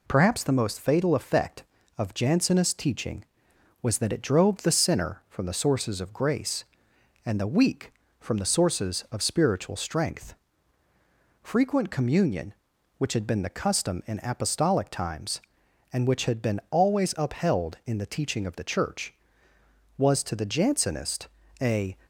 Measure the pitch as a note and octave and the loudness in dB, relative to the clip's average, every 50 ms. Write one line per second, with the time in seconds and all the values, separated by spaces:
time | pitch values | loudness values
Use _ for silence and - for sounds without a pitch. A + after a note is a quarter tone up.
0 | _ - - C3+ E3+ G#3+ A#3 - - - C3+ C3 A2+ G#2 - - - - C#3+ F3 | _ 4 6 6 6 6 4 2 0 0 2 2 2 0 -2 -2 0 2 2 4
1 | F#3 F3+ D3+ B2 - - - C3+ D2+ - _ - - _ _ _ _ _ _ - | 4 2 2 0 0 2 0 0 0 0 _ -18 -20 _ _ _ _ _ _ -6
2 | G#2+ F#2 - - A#2+ B2+ D#3+ F3 - - F3+ F#3 F3+ - - - - D3+ A2 - | -6 -4 -2 -2 2 2 2 2 2 2 2 2 2 0 -2 -2 -2 -2 -2 -2
3 | - F2 E2 F2 - _ _ _ _ _ _ _ _ _ _ _ - A#2+ G#2+ - | -6 -8 -8 -10 -12 _ _ _ _ _ _ _ _ _ _ _ -2 0 0 0
4 | A#2 G#2 A#2+ A2 - - C3 D#3+ F#3 G#3 G3 - - F3+ - - - - D#3+ G2+ | 0 -2 -2 -4 -2 2 4 6 6 4 2 2 0 0 2 4 2 2 2 2
5 | E2+ D#2+ F2+ - _ _ - - F#2+ F2+ F2 - - D3 C3+ B2 - A#2 G#2 F2+ | 0 -2 -4 -10 _ _ -8 -6 -6 -4 -4 0 2 2 2 2 -2 -6 -6 -6
6 | F#2 F#2+ G#2 - C3 D3 C#3+ G#2 - - - - - _ _ _ _ _ _ _ | -8 -10 -4 -2 -2 -2 -2 -2 -4 -6 -8 -8 -10 _ _ _ _ _ _ _
7 | _ _ _ _ _ A#2 A2 G2 G2 G#2 A#2+ G#3+ C4+ A#3 - - - - _ _ | _ _ _ _ _ -2 -2 0 0 0 2 4 2 2 2 -4 -14 -20 _ _
8 | _ _ _ _ - - A#2 G#2 F#2+ - - - F3 E3+ - - G#2 F#2 F2 - | _ _ _ _ -4 -2 -2 0 0 0 2 2 2 2 2 -2 -4 -4 -4 -6
9 | - _ - G#2 - - - E3+ D#3+ B2 G2 - - - F#2+ - - - - D#3+ | -8 _ -8 -4 -4 -2 2 2 4 4 2 0 -4 -10 -8 -8 -8 -4 -2 -2
10 | D#3+ - - - - - - _ _ _ _ _ _ _ _ _ _ _ _ _ | -2 -2 -4 -10 -16 -18 -20 _ _ _ _ _ _ _ _ _ _ _ _ _
11 | _ _ _ _ _ _ _ _ _ - - A3+ C4+ C4 - C#4 - - - - | _ _ _ _ _ _ _ _ _ 0 2 2 2 4 2 0 0 0 -2 0
12 | B2 A#2+ C#3+ F#3 G3+ D3+ G2 D#2+ - G2+ - _ _ _ _ _ _ _ _ _ | 0 2 4 4 4 2 0 -4 -8 -10 -14 _ _ _ _ _ _ _ _ _
13 | C3+ - - A#2 G#2 A2+ A#2 G#2 F2+ F2+ _ - - G3+ G3 - - G#2 F#2 F2 | -2 0 0 -2 0 0 0 0 0 -4 _ -2 -2 0 0 0 -2 -2 -4 -6
14 | - - A2 G2 - A#2 B2 _ A2 - - - D3+ F3+ G3 D3 F#2+ - - - | -6 -6 -8 -6 -4 -6 -4 _ -4 -4 0 0 2 2 2 0 0 -4 -6 -4
15 | F2+ E2+ D#2+ E2 F#2 - - - - _ _ _ _ _ _ _ _ _ - B2+ | -4 -4 -4 -8 -8 -8 -8 -8 -10 _ _ _ _ _ _ _ _ _ -2 0
16 | B2 C3 B2+ - - - A#2+ A2+ - A2+ G2+ G2+ - _ - E3 F#3 G3+ G3+ G3+ | 2 2 2 2 0 -2 -2 0 0 -2 -2 -2 -4 _ 2 4 4 4 4 0
17 | F#3+ F3 - - D3+ C#3 - - - E3+ B2+ F#2 E2+ D#2+ - - _ - A2+ G#2 | 0 -2 -2 -4 -4 -4 -4 -2 0 0 0 0 -2 -4 -8 -10 _ -6 -4 -4
18 | G#2 - - - D3+ - - A2 G2 F#2 - - F2+ - - F#3+ - - - - | -4 -6 -4 -6 -4 -4 -4 -4 -4 -4 -6 -8 -8 -4 -2 -2 -2 -2 -4 -12
19 | - - _ _ _ _ _ _ _ _ _ _ _ _ _ _ _ _ _ - | -12 -12 _ _ _ _ _ _ _ _ _ _ _ _ _ _ _ _ _ 2
20 | C3+ C#3 C#3 C3+ - - A#2+ G#2+ A2 G#2 - D3 F#3+ C#4 C#4+ - - G2+ D#2 C2+ | 2 2 4 2 -2 -4 -4 -4 -4 -2 0 0 2 2 2 0 -2 -2 -4 -4
21 | - - - - - - _ _ _ _ - - C3 A#2+ A2+ G#2+ G2 F#2+ F#2+ _ | -6 -6 -8 -8 -10 -14 _ _ _ _ -8 -2 0 2 2 2 0 -2 -6 _
22 | _ | _